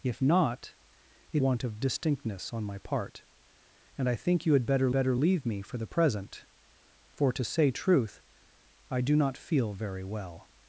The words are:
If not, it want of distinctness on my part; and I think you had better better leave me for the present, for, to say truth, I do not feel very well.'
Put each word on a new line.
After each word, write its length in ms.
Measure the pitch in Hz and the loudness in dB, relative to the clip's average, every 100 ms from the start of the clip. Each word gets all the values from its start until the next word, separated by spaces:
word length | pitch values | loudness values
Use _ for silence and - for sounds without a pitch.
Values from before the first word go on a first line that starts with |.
If 180 | 127 113 | -4 0
not, 520 | 131 175 135 123 - _ _ _ _ _ _ | 2 4 2 -2 -14 _ _ _ _ _ _
it 100 | 151 | 0
want 260 | 135 123 | 2 0
of 160 | 123 107 | -2 -2
distinctness 720 | 131 - 160 139 113 95 - | -4 -2 -2 0 -2 -6 -8
on 120 | 113 | -6
my 140 | 104 98 | -6 -6
part; 460 | - 131 101 - _ _ _ _ _ _ _ - | -4 -4 -4 -12 _ _ _ _ _ _ _ -4
and 100 | 127 | -2
I 80 | 120 | 0
think 300 | - 180 165 | 0 0 4
you 80 | |
had 120 | 143 120 | 2 4
better 240 | 135 131 | 2 2
better 240 | 135 127 | 2 2
leave 300 | 127 160 185 | 2 2 2
me 180 | 120 101 | 0 -4
for 140 | 98 120 | -6 -8
the 100 | 113 | -4
present, 580 | - 160 104 95 - - _ _ _ _ _ _ | 2 2 0 -8 -14 -20 _ _ _ _ _ _
for, 200 | - 139 | -2 0
to 120 | - | 0
say 260 | 120 - 143 | -4 2 2
truth, 500 | - - 165 110 - _ _ _ _ _ _ _ | 2 2 2 2 -8 _ _ _ _ _ _ _
I 100 | 127 | -2
do 160 | 127 151 | 2 2
not 200 | 139 131 | 2 -2
feel 360 | - 147 110 | -2 0 0
very 320 | 98 107 95 | -4 -6 -6
well.' 440 | 95 107 92 82 - _ | -6 -6 -8 -12 -20 _